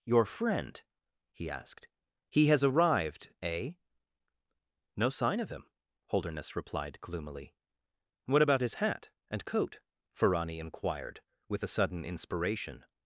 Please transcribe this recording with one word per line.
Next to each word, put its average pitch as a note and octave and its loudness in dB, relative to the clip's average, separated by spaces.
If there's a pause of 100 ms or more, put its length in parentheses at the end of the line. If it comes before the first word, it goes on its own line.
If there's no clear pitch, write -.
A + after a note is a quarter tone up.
"Your A#2 6
friend," C3 -2 (500)
he E2 -6
asked, - -10 (420)
"he D3+ 4
has C#3+ 6
arrived, C3+ 2
eh?" F2+ -4 (1200)
"No A2 2
sign C3+ 0
of A3+ -6
him," - -12 (380)
Holderness D#2+ -2
replied D2 -4
gloomily. D2+ -8 (680)
"What D3 4
about C#3 4
his B2 0
hat - -4 (180)
and G#2+ -4
coat?" - -2 (320)
Ferrani E2 2
inquired, D#2+ -6 (260)
with G2+ -2
a G2 -2
sudden F2 0
inspiration. E2+ -4 (220)